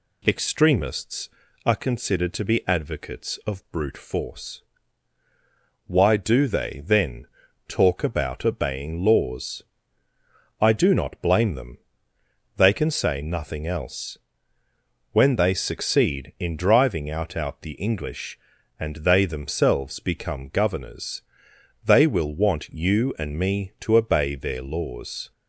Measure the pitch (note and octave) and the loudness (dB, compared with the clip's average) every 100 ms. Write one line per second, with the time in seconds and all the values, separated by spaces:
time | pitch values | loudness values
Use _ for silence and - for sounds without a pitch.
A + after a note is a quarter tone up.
0 | _ _ - - - - D#3 A#2 C#2 - | _ _ -2 0 -8 0 2 2 -4 -10
1 | - - - _ _ _ - A2 C3 A#2+ | -12 -14 -14 _ _ _ -2 -2 -2 -4
2 | - F#2 F2 - G2+ A2+ - F2 D2+ D#2+ | -2 -2 -2 -4 -2 -2 0 -2 -2 -10
3 | - - - - - F#2 _ E2+ C#2+ - | -10 -12 -10 -8 -8 -8 _ -6 -6 -8
4 | - F2+ C2+ - - - _ _ _ _ | -6 -4 -4 -10 -16 -16 _ _ _ _
5 | _ _ _ _ _ _ _ _ - F2+ | _ _ _ _ _ _ _ _ 0 4
6 | G2+ G#2+ G2+ B2 C#3 D#2+ A#1 C2 D#2+ G#2+ | 6 4 4 2 4 0 -2 -8 2 2
7 | D#2 A#1 - _ _ _ - - F#2+ - | 2 -6 -16 _ _ _ -8 4 4 4
8 | - F#2+ C2 C2 A2+ - C#2+ C2+ C#2+ E2 | -2 -2 -4 -2 -2 0 -2 -2 -4 0
9 | G2 A2 C2+ B1+ - - _ _ _ _ | 4 4 2 -6 -10 -14 _ _ _ _
10 | _ _ _ _ _ _ A2 A2 F#3+ C#3 | _ _ _ _ _ _ 2 4 4 4
11 | C#2+ - E2+ F#2 A2+ C#2 A#1+ C#2 _ _ | 0 -2 2 2 2 -2 -10 -16 _ _
12 | _ _ _ _ _ - F#2+ G#2 D#3 - | _ _ _ _ _ 4 4 6 -2 0
13 | F2 C#2 D2+ E2+ E2 D2+ D#2+ F2 B1 - | -2 -2 -4 -4 -4 -6 -4 -4 -6 -10
14 | - - _ _ _ _ _ _ _ _ | -12 -14 _ _ _ _ _ _ _ _
15 | _ A2 C3+ A2+ F2+ F#2+ - - - D3 | _ 4 4 4 2 0 -4 -6 0 2
16 | G#2+ C#2 C#2+ _ F2 D#2+ F2+ A#2 C3+ D#2+ | 2 -2 -12 _ -6 -2 4 4 4 -2
17 | D2 D#2 D#2+ - C#2+ - D2+ D2 G#2 G#2 | -4 -4 -4 -4 -6 -6 -12 -6 -4 -2
18 | C#2 - - - _ _ _ _ D#2 D2+ | -6 -8 -12 -14 _ _ _ _ -6 -2
19 | E2 F#2 F#2+ D2+ C#2 - C#3 D#2 C2+ - | 4 4 4 -2 -8 0 2 2 -2 -6
20 | - E2 - C#2 C#2 - G#2+ E2+ A#1 - | -6 -4 -6 -6 -4 -2 0 -2 -10 -14
21 | - - _ _ _ _ _ _ A2 A2 | -12 -14 _ _ _ _ _ _ 2 4
22 | D#3 G2+ D2+ D2+ G2+ D#2 - D#2 F2 G#2 | 4 2 -2 0 0 0 -6 -2 2 2
23 | C3 - D2+ D2+ F#2+ G2+ F#2+ _ - A2+ | 0 -2 -4 -2 -2 -2 -6 _ 2 2
24 | A2+ D#2+ C#2+ C#2+ C#2+ B1+ C#2 D#2+ D2+ A#1+ | 4 0 2 -4 -6 -6 -6 -6 -6 -8
25 | A1+ - - _ | -12 -14 -14 _